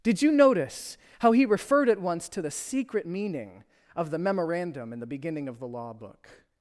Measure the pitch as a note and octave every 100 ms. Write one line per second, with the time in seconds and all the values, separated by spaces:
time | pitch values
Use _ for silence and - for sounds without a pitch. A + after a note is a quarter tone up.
0 | A3+ G3 D4 D4 C#4 G3 C3 - - -
1 | _ _ A#3 A#3 C4 G3+ - C#4+ B3+ G3+
2 | F3+ E3+ - - D3+ - - C4 B3 G#3+
3 | E3+ F#3 G#3 D3+ G2+ F#2 _ _ _ -
4 | E3 D#3+ F#3+ G3 E3 E3+ F3 C#3 A#2 A#2+
5 | A#2 C#3 D#3+ D#3 C#3 A#2 B2+ A#2+ A#2 A2
6 | G#2 - - - _ _